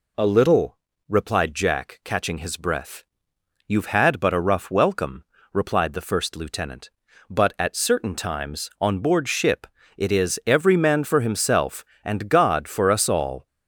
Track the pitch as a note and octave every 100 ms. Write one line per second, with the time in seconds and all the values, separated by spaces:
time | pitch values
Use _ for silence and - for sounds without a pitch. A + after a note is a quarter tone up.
0 | _ - G#2 G#2 B2+ D3 D2+ _ _ _
1 | _ G#2 - G#2 E2 D2 F#2 C#2+ - -
2 | - F#2+ - E2 E2+ D#2+ E2+ D2 - -
3 | _ _ _ _ _ _ - G#2 - G#2
4 | D3+ B2 F#2+ F2 F2+ F#2+ - F#2+ E3 G3
5 | D2+ C2 _ _ _ G2 - G2+ E2 D#2+
6 | - F2+ - D#2+ D#2+ - D2 B1+ - _
7 | _ _ _ F#2 G2+ - F2+ - - B3
8 | G2+ E2+ F#2 D2 C#2+ D2 - _ G2+ G2
9 | C#3+ F3 C3+ - - E2 - _ _ -
10 | G2 G2 F2+ - - D3 F3+ F#3 D#3 D3
11 | C#3+ D3+ A#2 G2+ - G#2+ C#2 - _ _
12 | - G#2 G2+ D#3+ D3 D2+ D2+ - F#2+ G#2
13 | - F2+ C2+ C2 _ _